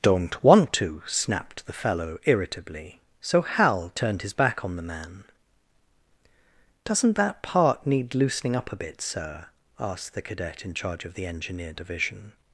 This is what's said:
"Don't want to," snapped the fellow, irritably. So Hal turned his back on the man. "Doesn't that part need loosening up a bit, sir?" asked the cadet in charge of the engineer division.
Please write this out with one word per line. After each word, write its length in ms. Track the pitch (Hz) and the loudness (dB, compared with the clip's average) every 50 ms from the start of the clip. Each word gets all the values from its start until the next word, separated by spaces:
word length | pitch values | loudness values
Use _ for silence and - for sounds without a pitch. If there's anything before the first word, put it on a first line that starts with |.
| - | 6
"Don't 400 | 104 95 90 90 - - - | 6 4 4 2 -4 -6 4
want 300 | - 131 180 214 170 - - | 8 10 10 10 8 4 0
to," 280 | - 104 82 78 76 - | -4 -2 -4 -6 -10 -10
snapped 600 | - - - - - 104 87 - - - - - | -6 -4 -4 -2 -2 -4 -4 -6 -10 -16 -14 -14
the 100 | - - | -14 -14
fellow, 440 | - - 117 92 85 82 80 82 - _ | -4 -2 -2 0 0 -4 -6 -8 -2 _
irritably. 760 | 156 127 101 90 - - - - - 82 78 78 76 - _ _ _ _ _ | 4 4 4 2 -4 -8 -12 -12 -12 -12 -12 -14 -16 -20 _ _ _ _ _
So 220 | - - - 175 | -6 2 2 2
Hal 500 | 170 - - - 214 147 104 87 82 87 _ | 2 2 2 4 4 4 4 2 -2 -6 _
turned 280 | - 123 113 101 92 | -2 0 0 0 -2
his 100 | - 101 | -4 -6
back 320 | - - 139 123 - - - | 0 2 2 2 2 -2 -6
on 140 | 95 90 | -6 -6
the 100 | 87 82 | -6 -8
man. 380 | 85 82 80 78 82 92 98 98 _ _ _ _ _ _ _ _ _ _ _ _ _ _ _ _ _ _ _ _ _ _ _ _ _ _ _ _ _ _ _ _ | -8 -10 -10 -10 -12 -14 -18 -18 _ _ _ _ _ _ _ _ _ _ _ _ _ _ _ _ _ _ _ _ _ _ _ _ _ _ _ _ _ _ _ _
"Doesn't 320 | - 214 - - 233 214 | -2 0 4 4 4 4
that 240 | - 202 202 - - | 4 0 0 -2 -8
part 440 | - - - 185 170 143 - - - | -12 0 4 4 6 6 4 2 0
need 300 | 143 139 135 123 123 - | 2 2 2 0 0 2
loosening 400 | 131 135 131 - - - 123 120 | 2 2 2 2 -2 -2 0 -2
up 160 | 123 - - | -2 -2 -6
a 60 | 107 | -10
bit, 240 | 95 - 80 - - | -8 -8 -10 -10 -10
sir?" 460 | - - - 92 80 78 76 76 80 - _ _ _ _ _ | -10 -8 -6 -6 -8 -8 -10 -14 -16 -18 _ _ _ _ _
asked 360 | - - 101 90 - - - _ | -8 -6 -6 -6 -8 -12 -10 _
the 80 | 101 | -10
cadet 420 | - - 104 90 87 82 78 - - | -10 -8 -8 -8 -8 -8 -8 -10 -12
in 100 | 98 82 | -8 -8
charge 300 | - - 95 87 82 - | -6 -4 -6 -6 -6 -10
of 120 | 87 87 | -12 -8
the 100 | - 92 | -8 -8
engineer 480 | 87 82 82 - - 92 90 87 80 78 | -8 -6 -8 -8 -8 -8 -10 -10 -10 -12
division. 580 | - 87 - 87 82 - - - 101 101 104 _ _ _ _ | -12 -10 -10 -6 -4 -4 -6 -6 -12 -18 -20 _ _ _ _